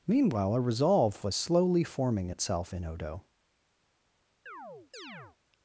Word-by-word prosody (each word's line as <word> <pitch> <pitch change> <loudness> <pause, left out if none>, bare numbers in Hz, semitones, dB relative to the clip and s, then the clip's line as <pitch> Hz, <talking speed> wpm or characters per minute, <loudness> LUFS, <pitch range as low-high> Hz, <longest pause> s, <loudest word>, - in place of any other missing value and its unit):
Meanwhile 180 - +2
a - - +1
resolve 125 - +2
was 100 -2 -2
slowly 175 - +2
forming 115 - -3
itself 90 +1 -4
in 90 -1 -8
Odo. 80 -1 -10
115 Hz, 95 wpm, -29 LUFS, -, -, Meanwhile